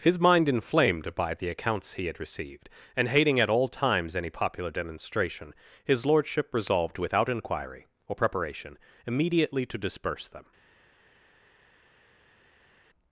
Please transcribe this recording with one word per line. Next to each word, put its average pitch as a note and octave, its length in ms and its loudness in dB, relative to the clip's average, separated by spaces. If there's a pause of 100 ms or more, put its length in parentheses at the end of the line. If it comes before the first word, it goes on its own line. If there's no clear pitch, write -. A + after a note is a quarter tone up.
His F3+ 180 4
mind E3+ 300 6
inflamed A2 640 0
by E2+ 220 -2
the F2 140 -4
accounts G2+ 440 -4
he F#2 140 -4
had D#2+ 120 -8
received, C#2+ 520 -10 (240)
and A#2+ 120 0
hating C#3 320 4
at G#2+ 120 4
all B2 160 4
times F2+ 480 0
any E2+ 160 -2
popular F2 400 -4
demonstration, E2 840 -6 (320)
his B2+ 220 0
lordship D3 480 0
resolved F#2+ 420 0
without G#2+ 320 2
inquiry C#2+ 580 -6 (220)
or - 80 -6
preparation D#2+ 600 -2 (280)
immediately C#3+ 600 0
to - 100 -8
disperse F#2 500 -4
them. C#2+ 200 -18 (2750)